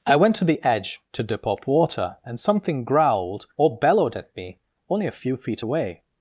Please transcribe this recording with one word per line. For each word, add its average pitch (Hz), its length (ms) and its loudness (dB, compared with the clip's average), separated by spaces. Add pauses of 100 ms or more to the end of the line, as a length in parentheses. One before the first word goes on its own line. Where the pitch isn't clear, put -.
I 139 100 6
went 208 220 6
to 190 80 0
the 160 180 2
edge 113 360 0 (140)
to 123 100 -6
dip 107 220 -4
up 101 220 -2
water, 139 580 0
and 120 140 -10
something 185 440 -2
growled 110 640 0 (120)
or 139 220 0
bellowed 156 380 2
at - 200 -12
me 92 240 -14 (300)
only 202 160 -2
a 113 60 -4
few 127 240 -4
feet 117 280 -6
away. 113 420 -6 (180)